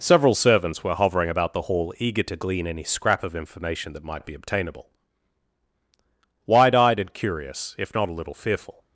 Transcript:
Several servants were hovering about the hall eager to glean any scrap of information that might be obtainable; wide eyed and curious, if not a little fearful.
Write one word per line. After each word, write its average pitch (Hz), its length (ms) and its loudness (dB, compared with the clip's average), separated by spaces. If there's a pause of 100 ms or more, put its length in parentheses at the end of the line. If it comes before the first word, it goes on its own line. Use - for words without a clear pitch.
Several 143 320 6
servants 92 500 2
were 90 120 -2
hovering 87 340 0
about 85 240 -2
the 90 80 -4
hall 87 380 -4
eager 110 240 -2
to - 120 -6
glean 92 300 -4
any 80 180 -8
scrap - 400 0
of 85 120 -8
information 82 580 -8
that 76 100 -14
might 78 220 -12
be 78 80 -12
obtainable; 82 560 -8 (1600)
wide 123 260 8
eyed 120 260 4
and 95 140 -6
curious, 78 640 -8
if - 160 -8
not 104 160 -2
a - 20 -8
little 80 220 -10
fearful. - 500 -6 (120)